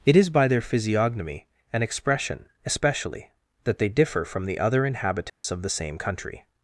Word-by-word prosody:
It 140 - +7
is 190 -2 +8
by 140 -4 +6
their 130 -2 +3
physiognomy 110 - -1 0.3
and 115 0 +1
expression, 140 +5 -1 0.2
especially, - - -1 0.4
that - - +1
they 105 - +1
differ 155 +10 +2
from 95 0 -6
the 95 - -3
other 130 +5 +3
inhabitants 135 -4 -3
of 90 0 -5
the 95 - -4
same 80 -3 -3
country. - - -6
115 Hz, 170 wpm, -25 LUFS, 95-135 Hz, 0.4 s, is